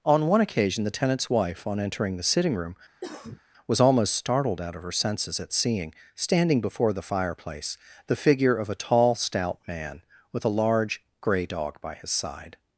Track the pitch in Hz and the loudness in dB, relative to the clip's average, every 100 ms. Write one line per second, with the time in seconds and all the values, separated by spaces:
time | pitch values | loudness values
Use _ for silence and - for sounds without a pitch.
0 | - 151 156 214 208 - 101 113 104 - | 4 4 4 2 2 2 0 0 -4 0
1 | 131 131 - 117 90 87 104 101 101 - | 0 0 0 0 0 -4 -6 -4 -4 -2
2 | 101 92 - 170 175 104 85 92 - _ | -4 -2 0 0 0 -2 -4 -10 -20 _
3 | - - - - _ - - 117 127 127 | -14 -12 -16 -18 _ -18 -2 4 6 6
4 | 104 - - 127 135 87 85 85 87 - | 2 -2 -2 -2 -2 -4 -6 -8 -8 -4
5 | 110 107 - - 85 - 123 107 80 - | -2 -4 -6 -8 -6 -2 0 -2 -4 -12
6 | - - - 175 170 135 101 - 113 95 | -20 -12 0 2 4 2 0 0 0 0
7 | - 98 92 80 - 73 - - - - | -4 -2 -2 -4 -10 -10 -10 -12 -18 -20
8 | - 123 151 135 131 110 107 101 - 120 | -4 2 4 6 4 2 -2 -6 2 4
9 | 120 117 - 98 90 - - 85 76 78 | 4 2 -2 -2 -4 -6 -8 -8 -8 -12
10 | _ - _ 120 113 104 110 113 107 - | _ -20 _ -4 0 2 2 2 0 -6
11 | _ _ - 95 87 87 76 - 80 76 | _ _ 0 0 0 -4 -6 -6 -12 -12
12 | - - 82 76 80 - _ | -6 -6 -6 -10 -16 -20 _